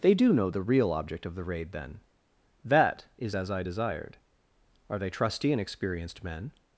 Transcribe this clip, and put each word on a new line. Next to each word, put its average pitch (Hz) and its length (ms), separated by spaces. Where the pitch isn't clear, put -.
"They 190 120
do 226 200
know 101 160
the 98 120
real 113 300
object 78 340
of 87 100
the 92 80
raid, 85 300
then. 73 300
That 131 420
is 104 200
as 95 160
I 95 120
desired. 92 580
Are 104 80
they 95 120
trusty 117 420
and 120 100
experienced 90 600
men?" 87 280